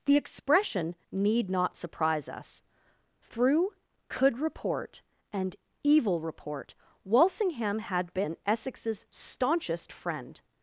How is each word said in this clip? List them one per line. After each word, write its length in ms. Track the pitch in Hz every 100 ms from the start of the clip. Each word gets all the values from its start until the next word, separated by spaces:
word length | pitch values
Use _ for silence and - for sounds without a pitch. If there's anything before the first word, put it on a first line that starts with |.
The 120 | - 285
expression 760 | 285 - - 339 427 190 160 175 _
need 380 | 190 202 226 180
not 280 | 185 180 -
surprise 500 | 165 - 160 156 139
us. 340 | 135 - - _ _ _ _ _ _
Through 480 | _ 226 247 302 381 _ _ _ _
could 300 | - 269 240
report 640 | 311 - 202 139 - - _ _ _
and 240 | 202 190 - _ _
evil 380 | 285 302 226 170
report 540 | 160 - 156 147 - - _ _
Walsingham 760 | 185 226 370 - 392 262 214 214
had 340 | 208 180 180
been 240 | 185 196 170 -
Essex's 600 | 226 269 - 226 214 -
staunchest 800 | - - - 254 330 - 165 -
friend. 500 | - 180 156 123 - _ _